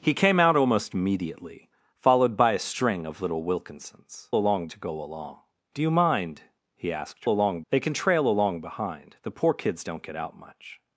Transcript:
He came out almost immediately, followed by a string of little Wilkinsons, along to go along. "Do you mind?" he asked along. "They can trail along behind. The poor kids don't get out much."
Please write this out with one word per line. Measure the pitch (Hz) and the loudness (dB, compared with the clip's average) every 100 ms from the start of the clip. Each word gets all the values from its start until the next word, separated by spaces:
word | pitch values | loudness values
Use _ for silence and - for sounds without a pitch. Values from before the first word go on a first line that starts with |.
He | - | 0
came | 147 196 185 | 4 4 6
out | 170 151 | 6 6
almost | 131 107 - | 4 2 0
immediately, | 95 95 98 82 - 85 82 _ _ _ | -2 0 0 -4 -8 -16 -18 _ _ _
followed | _ 131 127 123 | _ 4 6 4
by | 107 117 | 4 2
a | 101 | 2
string | - - 127 92 | -4 0 0 0
of | 78 78 | -6 -6
little | 90 82 | -4 -2
Wilkinsons, | 82 90 - 73 - - _ - - 113 | -2 -4 -4 -18 -18 -20 _ -20 -2 0
along | 104 101 82 | 2 0 -2
to | - | -8
go | 92 78 | -8 -8
along. | 73 78 73 - _ _ _ | -8 -10 -12 -14 _ _ _
"Do | - | -2
you | 156 | 2
mind?" | 165 175 120 87 76 _ _ _ | 4 4 2 -2 -10 _ _ _
he | _ 85 | _ -6
asked | 78 73 - - | -4 -8 -6 -2
along. | 104 104 87 80 | 0 0 -2 -2
"They | 135 | -2
can | 156 | -2
trail | 147 190 170 135 | -2 0 2 2
along | 104 101 85 | 2 0 -2
behind. | 80 - 101 78 - _ | -10 -8 -8 -8 -18 _
The | 110 | -12
poor | - 101 | -2 0
kids | - 113 85 | 0 -4 -4
don't | 90 82 | -8 -10
get | - | -10
out | 78 80 - | -8 -8 -10
much." | - - - - _ | -20 -20 -20 -20 _